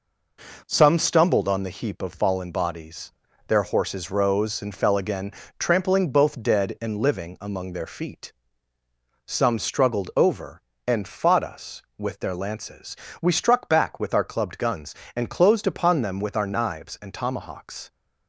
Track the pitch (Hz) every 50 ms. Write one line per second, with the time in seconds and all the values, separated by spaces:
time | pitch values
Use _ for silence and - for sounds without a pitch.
0 | _ _ _ _ _ _ _ _ - - - - - - - - 156 147 165 165
1 | - - - 160 170 185 143 110 85 98 98 98 95 92 90 - - 107 92 _
2 | 98 90 - - 107 98 95 95 90 90 82 95 90 87 82 82 80 80 85 -
3 | - - _ _ _ _ _ _ _ - 110 107 98 - - 104 92 - - 95
4 | 85 85 92 101 101 101 98 101 107 107 - - 107 104 98 - 120 107 101 101
5 | 95 104 101 95 98 101 - - - - _ _ - - 170 185 180 190 190 196
6 | 190 147 120 143 143 147 - 123 107 117 110 101 98 95 110 _ 117 110 107 104
7 | 117 139 120 95 85 85 90 - 98 104 101 92 92 92 87 87 82 - - -
8 | 160 139 - _ - - _ _ _ _ _ _ _ _ _ _ _ _ _ _
9 | _ _ _ _ _ - - - 139 123 117 107 - - - - 135 123 113 104
10 | 95 - - 135 165 185 131 90 80 71 76 - _ _ _ _ _ - 120 110
11 | 98 - - - - 170 180 151 87 - - - - - - - _ _ _ -
12 | 101 101 92 _ - 98 90 90 95 101 107 104 - - - - - - - -
13 | - - - - - 180 170 - - - 240 240 - _ 160 156 113 - - -
14 | 107 - - 107 95 - - 117 107 90 - - 117 117 107 80 76 - - -
15 | - - - 123 120 - - - 175 202 226 208 - 208 - - - 175 175 151
16 | 117 98 92 98 101 101 - 110 104 98 101 117 117 101 82 80 - - - -
17 | 107 101 - - - 127 131 107 - - 71 - - - - - - - _ _
18 | _ _ _ _ _